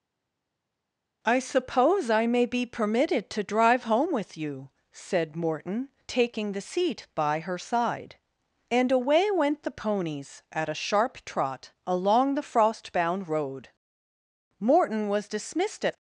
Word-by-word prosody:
I 235 +3 +4
suppose 260 - +2
I 220 +1 +4
may 245 +1 +3
be 245 +1 -2
permitted 235 - 0
to 210 -2 -3
drive 230 +5 +4
home 235 +10 +2
with 210 -10 -4
you,' 140 -3 -8 0.2
said 165 -4 -3
Morton, 170 - -4 0.2
taking 235 -4 0
the 200 - -5
seat 340 - -3
by 150 0 +1
her 180 +2 -5
side; 235 +5 -2 0.5
and 250 +2 +3
away 295 +10 +4
went 300 -5 +1
the 310 - -4
ponies, 170 - -5
at 155 -1 -3
a 155 - -3
sharp 215 +8 0
trot, 135 -1 -4 0.2
along 210 +10 +3
the 295 - -2
frost 225 -4 +1
bound 180 +1 0
road. 145 -4 -4 0.9
Morton 220 - +3
was 205 0 -1
dismissed 225 - -3
at - - +1
220 Hz, 140 wpm, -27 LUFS, 180-255 Hz, 0.9 s, I